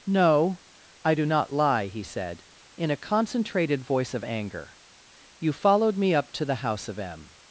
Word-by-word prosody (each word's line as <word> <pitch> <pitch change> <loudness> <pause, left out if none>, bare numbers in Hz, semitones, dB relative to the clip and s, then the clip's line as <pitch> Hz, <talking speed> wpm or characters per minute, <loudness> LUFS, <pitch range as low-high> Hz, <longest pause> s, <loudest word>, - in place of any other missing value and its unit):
'No, 180 -2 +4 0.4
I 160 -1 +4
do 155 -1 0
not 150 -2 +1
lie,' 140 -8 +2
he 105 +2 -9
said, 90 -3 -8 0.3
in 165 -2 -2
a 145 - 0
concentrated 210 - 0
voice 130 -1 -1
of - - -4
anger; 105 -4 -7 0.6
'you 160 -1 +1
followed 205 +6 +4
me 190 -4 +3
up 145 - 0
to 155 - -3
the 140 -2 -1
house 110 -4 -4
of 110 - -9
M. 85 -6 -10
150 Hz, 175 wpm, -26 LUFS, 115-180 Hz, 0.6 s, No